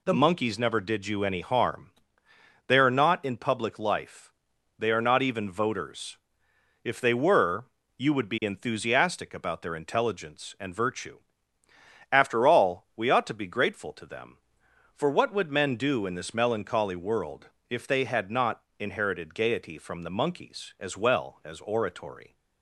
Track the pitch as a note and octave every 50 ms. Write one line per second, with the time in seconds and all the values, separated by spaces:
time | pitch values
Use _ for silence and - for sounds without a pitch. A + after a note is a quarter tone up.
0 | _ - F3 - C#3+ E3 F3+ E3+ B2+ A#2 G2+ G#2+ B2 A#2 A2 A2 F#2+ F2 A2 G#2
1 | F#2+ G2+ G#2+ G2+ G2+ G2 F#2+ F2 E2 - B2+ B2 G#2+ E2 - - C#2+ - _ _
2 | _ _ _ _ _ _ - _ - _ _ _ _ - B2+ C3+ C3+ B2+ B2 C3+
3 | D3 E3 F3+ F3+ - C3+ A#2+ G#2+ - C#3 C3 A#2 A2+ - - - G#2+ G#2 G2 D#2
4 | C#2 - - - - _ _ _ _ _ _ _ _ _ _ - A2 A2+ A2 A2+
5 | A#2 A#2+ B2+ C3 C3+ C3 A#2 A2+ G#2 G2 F2 G2 G#2+ G#2+ A2 F#2+ D#2 C2+ - -
6 | - - - _ _ _ _ _ _ _ _ _ _ _ _ _ _ B2 A2+ -
7 | - A#2+ A#2 A#2+ C#3 F3+ G3+ D3+ G2 E2+ F2+ G#2+ B2+ _ _ _ _ _ _ -
8 | B2 D3 D3+ C3+ A#2 F#2 A2+ A2 A2 G2+ G2 - - B2 A2+ G#2+ - A#2 A#2 C3+
9 | E3+ F3+ - - - - - E2+ - F2+ E2 - - F2 E2 D#2+ D#2+ - - A#2
10 | A#2+ A2+ G2 F2 E2 D#2 D#2 - - - - _ G2+ F#2 F2 G2+ A#2 C3 - -
11 | - D2+ - - _ _ _ _ _ _ _ _ _ _ _ _ - - - -
12 | - _ C3 C3+ C3+ - - A2+ A#2+ C#3+ F3 D3+ G2+ F2+ F2 F#2+ _ _ _ -
13 | A2+ B2+ E3+ A#3 A#3 - A#2 G2+ G#2 F2+ F2 A#2 C#3+ G#3+ - - - D#2+ - -
14 | - C#2+ D2 B1 B1 B1 - _ _ _ _ _ _ _ _ _ _ _ _ -
15 | D3 C#3+ C#3 G3 C4 C4+ G3 G3+ F#3 D3+ C#3 C#3+ D3 C#3+ B2+ A2 C3+ C#3+ C#3+ A#2
16 | G2 F#2 F2+ F2 F2 - - A2 A#2+ B2 A#2 G#2 G2 - B2 A2 G#2+ G2 F2+ F2
17 | E2+ G2+ A2+ G#2+ E2+ D2+ C#2 C#2 - - _ _ _ _ A#2+ A#2 - - C#3 C3+
18 | C3 A#2+ B2+ A2+ G2 F#2+ A2+ B2+ B2+ A2+ - - _ _ _ _ G#2 G2+ F#2 G#2+
19 | G#2 G2+ F#2 E2+ E2 D#2 E2 - A2 A#2 A2+ F#2 - - D#2+ D2 - - F2+ E2+
20 | E2+ E2 F2+ G#2 C#3 F3 F3+ - - - - - - - - _ - F#2 - F#2+
21 | G2+ B2 B2+ F2 C2 C2+ - _ _ D#2 D#2+ D2+ - - G#2 A2+ A2 F2 - -
22 | - C#2+ C2 - - - _ _ _ _ _ _